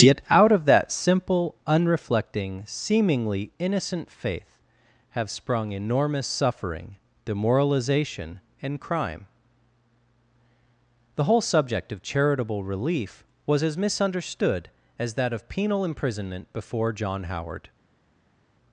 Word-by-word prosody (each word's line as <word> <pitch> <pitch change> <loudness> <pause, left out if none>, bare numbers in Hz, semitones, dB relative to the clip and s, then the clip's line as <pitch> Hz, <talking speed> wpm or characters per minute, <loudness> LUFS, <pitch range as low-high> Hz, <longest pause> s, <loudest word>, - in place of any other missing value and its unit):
Yet 135 +3 +9
out 215 +2 +9
of 195 -8 +5
that 140 - +6
simple, 180 -2 +2
unreflecting, 115 - +1
seemingly 120 - 0
innocent 185 -2 -2
faith, - - -7 0.5
have 115 -3 -3
sprung 110 -2 -3
enormous 130 +7 -1
suffering, 100 -8 -2 0.3
demoralization, 125 - +1 0.2
and 140 0 -5
crime. 150 - -4 1.9
The 150 - +2
whole 230 +8 +5
subject 150 - +1
of 105 -4 -8
charitable 130 -8 0
relief 100 - -4 0.2
was 145 0 +2
as 160 0 -1
misunderstood 195 -2 -1 0.3
as 120 -1 -4
that 125 0 -1
of 110 - -8
penal 200 -1 -1
imprisonment 105 - -5
before 115 0 -3
John 95 -3 -4
Howard. 85 -2 -8
130 Hz, 105 wpm, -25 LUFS, 105-165 Hz, 1.9 s, Yet